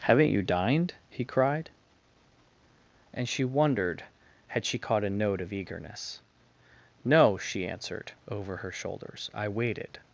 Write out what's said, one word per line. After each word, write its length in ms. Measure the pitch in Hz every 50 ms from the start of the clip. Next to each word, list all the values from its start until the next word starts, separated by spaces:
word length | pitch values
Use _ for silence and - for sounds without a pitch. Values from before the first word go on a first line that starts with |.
"Haven't 280 | - - 113 135 156 139
you 120 | 104 104
dined?" 520 | 95 - 90 87 92 110 135 160 175 180 - - _ _
he 140 | - - 123
cried, 460 | - - 131 131 139 143 160 160 - _ _ _ _ _ _ _ _ _ _ _ _ _ _ _ _ _ _ _ _ _ _ _ _ _ _ _ _ -
and 140 | - 123 -
she 140 | - - 131
wondered 600 | 127 131 143 151 151 135 104 92 87 80 78 - - _ _ _ - _ _ _
had 180 | - - 120 -
she 120 | - -
caught 260 | 123 - - 117 107 104
a 60 | 98
note 320 | 98 101 107 101 98 92
of 120 | 92 92 104
eagerness. 680 | 98 92 - 92 87 - - - - - - - - _ _ _ _ _ _ _ _ _ - - - - _ _ _ -
"No," 340 | 127 143 160 143 110 98
she 300 | 90 - - - 101 90
answered, 440 | 90 90 95 - - 92 - - - - _ _
over 300 | - - 104 98 98 95
her 140 | - 95 92
shoulders. 580 | - - - 92 98 95 - - - - - - -
"I 140 | 107 107
waited." 520 | 107 101 110 120 120 101 - - - - - - _